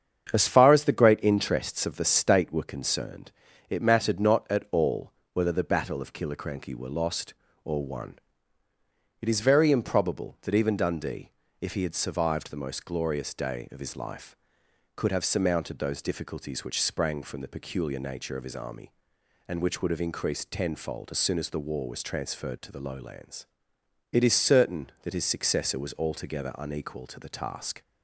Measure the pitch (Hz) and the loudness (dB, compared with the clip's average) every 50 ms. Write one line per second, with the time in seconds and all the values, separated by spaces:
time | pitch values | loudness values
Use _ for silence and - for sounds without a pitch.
0 | _ _ _ _ _ - - 104 - - - 131 127 139 147 147 - - 120 - | _ _ _ _ _ 0 0 2 2 8 8 10 12 12 10 8 6 2 6 8
1 | 120 110 110 - - 107 104 101 - - 90 - - - - - - 90 - - | 8 8 8 8 4 4 4 4 2 0 -2 -2 -2 -4 -8 -6 -6 -6 -4 -2
2 | 82 - - - - - 101 95 87 - 76 80 73 - - 69 71 - - 71 | 0 0 2 2 4 6 4 4 4 2 -2 -4 -4 -4 -10 -8 -4 -4 -4 -4
3 | 60 50 50 50 - - _ _ _ _ - - _ _ 98 87 98 113 117 110 | -6 -10 -12 -16 -18 -20 _ _ _ _ -20 -20 _ _ -4 0 4 4 4 4
4 | - - 98 87 104 107 110 - - - 104 104 - _ - 85 80 71 60 50 | 4 0 0 4 6 4 4 4 2 0 -2 -2 0 _ 2 2 4 4 2 -2
5 | 50 - _ _ _ _ _ 92 87 87 82 90 82 - 87 82 67 - 78 69 | -6 -12 _ _ _ _ _ 0 0 2 2 0 0 2 0 0 0 -2 -6 -6
6 | 69 - - - 80 76 73 - - 85 71 69 - 73 65 58 64 64 71 82 | -6 -8 -6 -6 -4 -4 -4 -6 -6 -8 -8 -8 -8 -10 -10 -8 -8 -6 -2 -2
7 | 82 85 - - - - - _ _ _ _ _ _ - 78 73 71 67 65 60 | -2 0 -2 -4 -8 -10 -16 _ _ _ _ _ _ -4 -2 -2 -2 -4 -6 -8
8 | 53 50 - - _ _ _ _ _ _ _ _ _ _ _ _ _ _ _ _ | -8 -10 -14 -20 _ _ _ _ _ _ _ _ _ _ _ _ _ _ _ _
9 | _ _ _ _ - 110 113 101 104 131 139 151 160 156 143 123 110 - - 110 | _ _ _ _ -2 -2 -2 2 4 6 6 6 6 6 4 2 2 2 2 2
10 | 90 90 76 - 57 53 - _ - 101 95 107 110 110 104 92 95 87 85 78 | 2 2 -4 -4 -8 -12 -12 _ -4 2 2 4 4 4 2 2 0 0 0 -2
11 | 71 69 58 50 - - _ _ _ _ _ _ 95 90 - 104 92 85 - - | -4 -6 -6 -8 -12 -16 _ _ _ _ _ _ -8 -6 -2 -2 -2 -2 -2 -4
12 | - - 80 87 82 82 78 78 - - - 73 69 65 65 - - - 85 85 | -6 -4 0 0 0 0 0 -2 -4 -8 -8 -8 -8 -8 -8 -10 -8 -6 -4 -2
13 | 82 82 76 73 67 - - - 71 65 64 60 58 - - 67 69 65 - 67 | -2 0 -2 -2 -4 -6 -6 -6 -4 -4 -4 -6 -8 -12 -12 -10 -10 -10 -8 -8
14 | 58 53 50 - - - _ _ _ _ _ _ _ _ _ _ _ _ _ - | -8 -8 -10 -12 -16 -20 _ _ _ _ _ _ _ _ _ _ _ _ _ -2
15 | - 101 95 92 - - - 101 95 90 87 85 78 - 76 64 76 71 73 - | 0 0 0 0 -2 0 0 2 4 4 4 2 0 -2 -6 -4 -2 -2 -2 -4
16 | - 90 87 - 85 - 82 73 - 73 65 - - - - - - - - - | -4 -6 -4 -4 -8 -8 -8 -10 -8 -8 -10 -8 -8 -6 -4 -2 -2 -2 0 0
17 | 82 80 76 73 - - - 69 67 - - 82 - - - 92 82 73 67 65 | 0 0 0 -4 -8 -8 -10 -10 -10 -8 -10 -12 -12 -4 -2 -2 0 0 -2 -4
18 | 67 67 65 64 - - 67 65 64 65 60 62 58 58 55 53 50 - _ _ | -4 -6 -8 -8 -8 -6 -8 -6 -8 -8 -8 -8 -8 -8 -10 -12 -16 -18 _ _
19 | _ _ _ _ _ _ _ _ _ - 87 85 85 87 - - - 85 85 76 | _ _ _ _ _ _ _ _ _ -6 -2 0 0 0 0 0 -2 -2 0 0
20 | 85 85 - - - 80 73 - - _ - - 95 82 78 - - - 60 57 | -2 -4 -2 -2 -2 -2 -2 -4 -8 _ -4 -2 -2 -2 -2 -4 -6 -8 -8 -8
21 | 53 - - - - - 92 85 73 - - 80 71 76 76 73 65 60 60 - | -10 -8 -6 -4 -2 0 0 -2 -2 -2 -4 -6 -4 -2 -4 -4 -4 -6 -8 -8
22 | - - - 78 69 - - - - 69 64 - - - - 71 69 69 67 67 | -8 -6 -4 -4 -4 -6 -8 -8 -6 -8 -8 -8 -12 -14 -12 -8 -8 -8 -8 -8
23 | 60 53 50 50 50 _ - - - _ _ _ _ _ _ _ _ _ _ _ | -10 -12 -14 -16 -16 _ -16 -18 -18 _ _ _ _ _ _ _ _ _ _ _
24 | _ _ - 123 123 120 - - - - 143 131 120 - 87 80 71 - _ _ | _ _ 2 4 4 6 4 4 4 6 6 6 6 4 0 -8 -8 -10 _ _
25 | _ 87 85 90 - - - - - - - 82 73 - - 67 69 71 - - | _ -6 -4 -4 -2 -4 -4 -2 -2 0 0 0 -2 -2 -4 -4 -6 -8 -6 -4
26 | 82 80 76 - - 71 78 71 67 65 - - 71 73 73 73 71 - - 64 | -4 -4 -4 -6 -8 -8 -6 -6 -6 -6 -8 -8 -8 -6 -6 -6 -6 -8 -10 -12
27 | 64 - - - - - - - 69 53 50 - - - - - _ _ _ _ | -12 -12 -16 -16 -14 -14 -8 -8 -8 -8 -8 -8 -10 -10 -10 -12 _ _ _ _